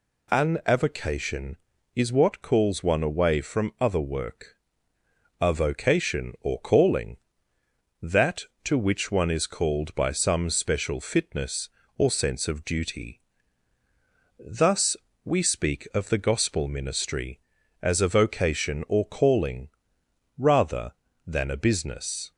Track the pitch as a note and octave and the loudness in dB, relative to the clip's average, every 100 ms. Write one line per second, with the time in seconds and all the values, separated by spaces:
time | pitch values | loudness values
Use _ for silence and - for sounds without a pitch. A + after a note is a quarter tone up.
0 | _ _ _ C3 D#3 E3 - C3 D3+ - | _ _ _ 0 2 0 2 2 2 -2
1 | E2+ D2 - C2+ C2+ - _ _ _ - | -4 -4 -4 -6 -8 -12 _ _ _ -2
2 | A#2+ C3 F3+ - - A#2 G#2+ F#2+ F2 D#2+ | 0 4 2 2 2 4 4 2 0 2
3 | D#2 D2+ F2 D#2 - A2 G#2+ _ B2 F2+ | 0 2 2 2 0 -4 -4 _ 0 0
4 | C#2 C2+ A#1 _ - _ _ _ _ _ | -2 -6 -6 _ -20 _ _ _ _ _
5 | _ _ _ _ F2 D#2+ D2+ D2 - F3 | _ _ _ _ -2 2 -2 0 0 0
6 | - D2 B1 - C#2+ B1+ - A2+ F3+ D2 | 0 -6 -8 -8 -6 -6 4 6 6 2
7 | A1 B1 _ _ _ _ _ _ _ _ | -4 -14 _ _ _ _ _ _ _ _
8 | E2+ G2 C#3+ - - _ - C#3+ G2 G2 | 0 2 2 -2 -16 _ -2 0 2 0
9 | - G2 E2+ E2 - - D#2+ D2 D#2 - | 0 0 2 0 -4 -2 0 0 -4 -2
10 | C2 C2+ - E2+ E2+ - - D2+ - C2+ | -2 0 0 0 0 -2 -2 -2 -2 -6
11 | - E3 - D2 C2 - - _ _ - | -2 -4 -2 -8 -6 -8 -10 _ _ 0
12 | C3+ - D2 C2 - D2+ - D#2+ E2 - | 0 2 -2 -2 -6 -6 -4 -4 -4 -8
13 | A#1 - _ _ _ _ _ _ _ _ | -14 -16 _ _ _ _ _ _ _ _
14 | _ _ _ _ - A#2 E3 G3 - - | _ _ _ _ -16 2 2 4 0 -2
15 | _ _ - F3+ F3 - D#2 C#2+ - G#2 | _ _ -2 0 0 0 -2 -2 -4 -4
16 | - A2 G#2 A2 - F2 C#2+ C#2 C2 - | 0 0 2 0 0 -2 -2 -4 -4 -6
17 | - C2+ B1+ B1 _ _ _ _ - F2+ | -4 -6 -6 -12 _ _ _ _ 0 2
18 | F#2 G#2+ A2 - E2+ D#2 - D2 - G#2 | 4 4 2 2 0 0 -4 -4 0 0
19 | G#2 - C#3 B2 D2 B1 C2 _ _ _ | 0 2 4 4 0 -6 -14 _ _ _
20 | _ _ _ - C#3 C#3+ F2+ B1 A#1+ _ | _ _ _ -2 4 4 2 -2 -6 _
21 | _ _ - D2+ C2+ C#2 A2+ G2 D2+ A#1 | _ _ -6 -4 -2 0 2 2 -4 -10
22 | - - - | -10 -10 -12